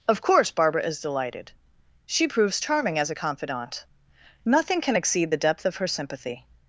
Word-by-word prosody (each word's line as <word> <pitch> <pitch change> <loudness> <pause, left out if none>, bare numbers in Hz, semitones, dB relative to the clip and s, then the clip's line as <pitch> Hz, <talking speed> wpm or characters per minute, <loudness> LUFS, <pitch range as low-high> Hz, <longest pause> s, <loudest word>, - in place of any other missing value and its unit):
Of 225 -3 +3
course 375 - +5
Barbara 160 -1 +2
is 155 -2 -5
delighted. 135 -4 -5 0.6
She 325 - +2
proves 215 -9 +1
charming 295 - 0
as 150 +2 0
a 160 - -5
confidante. 140 -6 -6 0.6
Nothing 320 +8 +3
can 275 -4 0
exceed 170 -2 +2
the 155 -1 -1
depth 155 +3 +1
of 190 - -1
her 185 - -2
sympathy. 135 -6 -6
160 Hz, 170 wpm, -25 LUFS, 145-225 Hz, 0.6 s, course